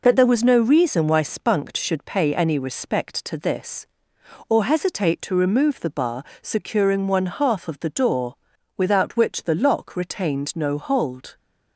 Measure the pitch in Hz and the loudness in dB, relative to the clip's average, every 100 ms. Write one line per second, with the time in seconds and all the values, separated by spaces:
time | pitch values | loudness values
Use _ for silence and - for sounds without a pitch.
0 | 240 247 247 233 240 247 226 311 349 175 | 4 4 4 4 4 4 4 4 4 0
1 | 156 156 151 - - 175 135 - - 160 | 2 0 -2 -4 0 0 -2 -8 -4 -6
2 | - 202 151 147 165 147 131 - - 190 | -4 -2 0 0 0 0 -4 -8 -4 -4
3 | - - - 156 175 120 - - - _ | -4 -10 -10 -6 -4 -4 -8 -16 -18 _
4 | _ _ - - - 226 208 302 370 - | _ _ -20 -20 -2 0 2 0 -2 0
5 | 185 170 - 180 185 226 302 - 160 - | -2 -2 -2 2 4 4 2 0 -4 -2
6 | 123 120 - - - 214 - 214 196 196 | -4 -6 -12 -18 -6 -6 -2 0 2 0
7 | 190 190 185 - 277 202 - 147 160 - | 0 0 0 -2 0 0 -4 -6 -6 0
8 | 254 127 123 - _ _ _ - 185 202 | 0 0 -4 -8 _ _ _ -4 0 2
9 | - - 226 - - 160 269 208 - 185 | 0 0 0 0 -2 0 0 0 -4 -8
10 | 180 - 175 139 143 170 147 147 - 269 | -8 -4 -2 -2 -4 -4 -2 -4 -2 -2
11 | 143 127 - - _ _ _ | -2 -6 -18 -20 _ _ _